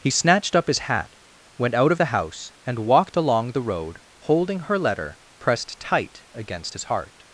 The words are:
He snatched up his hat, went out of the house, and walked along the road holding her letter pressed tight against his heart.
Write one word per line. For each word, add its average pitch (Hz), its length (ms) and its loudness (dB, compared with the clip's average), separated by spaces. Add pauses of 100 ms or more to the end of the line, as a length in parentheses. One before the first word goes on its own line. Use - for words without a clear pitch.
He 135 80 0
snatched 175 460 2
up 170 100 4
his - 240 -2
hat, 107 260 -2 (440)
went 120 160 0
out 135 160 6
of 170 80 0
the 139 180 0
house, 82 380 -6 (120)
and 123 140 -4
walked 131 380 4
along 123 340 2
the 131 100 -2
road 85 380 -6 (220)
holding 180 400 0
her 196 180 -2
letter 98 400 -2 (200)
pressed - 380 -2
tight - 460 -4 (100)
against 98 420 -10
his - 200 -8
heart. 98 320 -6 (100)